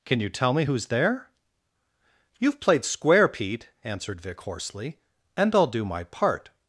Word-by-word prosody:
Can 130 - +1
you 105 -2 -3
tell 125 +3 +1
me 160 0 +2
who's 130 -7 -2
there?" 215 - 0 1.1
"You've 285 +3 +1
played - - +3
square, 205 -4 +6
Pete," 115 -1 -7 0.2
answered 100 -4 -8
Vic 90 -2 -11
hoarsely, - - -9 0.4
"and 205 +4 +2
I'll 190 -4 +7
do 115 -7 -4
my 85 -3 -6
part. 85 - -2
120 Hz, 160 wpm, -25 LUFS, -, 1.1 s, I'll